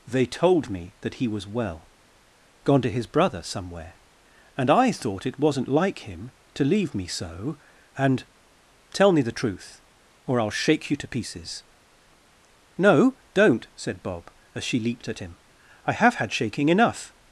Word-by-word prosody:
"They 125 +1 +1
told 170 -3 +2
me 90 -2 -10
that 115 - -7
he 130 - -2
was 105 -3 -6
well, 100 -7 -6 0.8
gone 140 -2 +5
to 125 - -2
his 120 -2 -4
brother 155 - +1
somewhere, 85 -5 -10 0.6
and 135 -1 -1
I 245 +4 +6
thought 95 - -6
it 130 - -7
wasn't 145 -4 +1
like 155 +9 +1
him 110 +4 -14 0.2
to 145 - +1
leave 180 - +1
me 95 -3 -5
so, 95 - -7 0.4
and, 135 -3 +1 0.7
tell 195 +1 +6
me 155 -4 +5
the 115 -2 -5
truth, 95 - -6 0.4
or 125 -2 +1
I'll 105 -2 0
shake 155 +10 +1
you 145 - +1
to - - -11
pieces." 90 - -8 1.1
"No, 205 +8 +6 0.2
don't," 190 - +5
said - - -8
Bob, 85 -2 -9 0.3
as - - -7
she 130 - 0
leaped 120 +1 -5
at - - -7
him; 90 -4 -13 0.5
"I - - +1
have - - +5
had - - -3
shaking 145 +8 0
enough." 225 +7 +3
125 Hz, 165 wpm, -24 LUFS, 100-155 Hz, 1.1 s, I